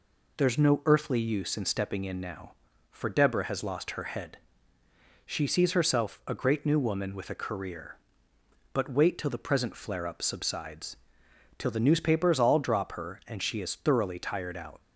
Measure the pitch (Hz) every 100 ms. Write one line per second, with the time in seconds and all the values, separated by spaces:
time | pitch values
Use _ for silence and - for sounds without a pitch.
0 | _ _ _ - 127 123 147 143 - 151
1 | - 123 113 104 90 - 95 - 107 98
2 | 95 92 90 82 90 _ _ _ _ -
3 | 113 101 139 117 92 98 98 90 - -
4 | - 107 87 - _ _ _ _ _ _
5 | _ _ - - 139 - 175 185 156 123
6 | 107 - - 110 131 147 151 151 123 98
7 | 98 98 - 101 - 101 95 85 - -
8 | _ _ _ _ _ _ _ 135 131 131
9 | 165 175 147 123 - 139 117 - - 95
10 | 87 - - 95 - 90 80 78 - -
11 | _ _ _ _ _ _ - 110 120 160
12 | 165 160 180 139 120 151 135 107 95 -
13 | 85 95 - 107 - 110 90 - - 127
14 | 98 90 - 101 90 87 80 - _